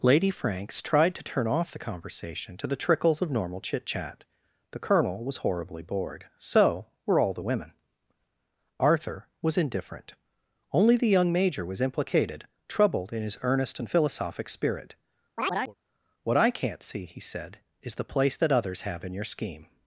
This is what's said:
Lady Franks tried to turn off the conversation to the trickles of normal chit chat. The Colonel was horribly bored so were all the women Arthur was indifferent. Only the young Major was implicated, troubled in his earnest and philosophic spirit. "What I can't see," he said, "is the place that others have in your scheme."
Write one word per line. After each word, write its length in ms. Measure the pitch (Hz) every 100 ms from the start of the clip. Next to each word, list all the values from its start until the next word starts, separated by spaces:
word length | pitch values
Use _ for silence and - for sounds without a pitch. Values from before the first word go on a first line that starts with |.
Lady 280 | 131 151 196
Franks 500 | - 120 92 101 -
tried 320 | - 151 170
to 80 | -
turn 240 | - -
off 260 | 113 143 170
the 140 | -
conversation 720 | - 90 85 - 85 82 - 92
to 80 |
the 100 | 127
trickles 460 | 135 - 160 165 151
of 80 | 170
normal 320 | 127 90 92
chit 240 | - 127
chat. 380 | - 98 78 - _ _ _ _ _
The 80 | -
Colonel 440 | - 190 95 98
was 140 | 120 -
horribly 460 | 107 87 85 82
bored 420 | 82 98 85 78 - _
so 480 | - 226 170 87 - _
were 140 | - 170
all 140 | 104
the 100 | 92
women 320 | 95 123 - _ _ _ _ _ _ _ _ _ _ _
Arthur 500 | 135 160 - 82 - _
was 160 | 160 160
indifferent. 560 | 147 98 - 78 - - _ _ _ _ _
Only 240 | 156 220 240
the 180 | 233
young 180 | 190 180
Major 320 | 170 190 151 87
was 160 | 95
implicated, 640 | 131 - 135 165 92 76 - _ -
troubled 440 | - 208 117 92
in 120 | 113
his 160 | 107 -
earnest 380 | 127 135 135 -
and 100 | 127
philosophic 580 | 175 147 - 87 - -
spirit. 460 | - 143 87 50 - _ _ _ - 285 196 240 104 _ _ _ _
"What 120 | 113 127
I 140 | 226
can't 320 | - 117 78
see," 220 | - 107
he 160 | 85 -
said, 380 | - - 85 - _ _
"is 120 | 123
the 180 | - 117
place 240 | 139 135 -
that 140 | 156
others 280 | 131 98 90
have 240 | 101 87
in 100 | 92
your 140 | 92 107
scheme." 400 | - 104 76 78 _